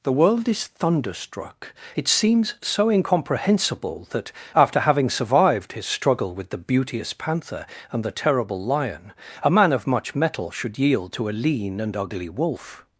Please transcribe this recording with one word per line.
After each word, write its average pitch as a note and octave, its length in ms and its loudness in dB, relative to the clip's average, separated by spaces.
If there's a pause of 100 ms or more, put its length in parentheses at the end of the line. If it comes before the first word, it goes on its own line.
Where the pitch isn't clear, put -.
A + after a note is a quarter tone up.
The C#3 80 0
world G3+ 360 4
is - 180 -2
thunderstruck. - 1080 -4 (220)
It - 120 -4
seems A3+ 540 2
so - 280 0
incomprehensible D#3+ 1200 0
that, - 220 -4 (220)
after D3 260 6
having C3+ 300 2
survived B2+ 640 2
his G#2 140 -10
struggle A#2 480 0
with F#2 160 -10
the - 80 -6
beauteous B2 560 -2
panther D#3+ 520 -6 (260)
and A2+ 120 -2
the G#2+ 80 -4
terrible A2 500 0
lion, G2+ 520 -4 (280)
a D3 80 2
man F#3 220 6
of B2+ 160 0
much B2+ 260 -2
mettle C#3 380 -2
should A2 260 -8
yield B2+ 360 0
to G#2+ 160 -4
a - 20 -4
lean G#2+ 480 -2
and G#2+ 160 -4
ugly F#2 340 -6
wolf! C#3 560 -6 (140)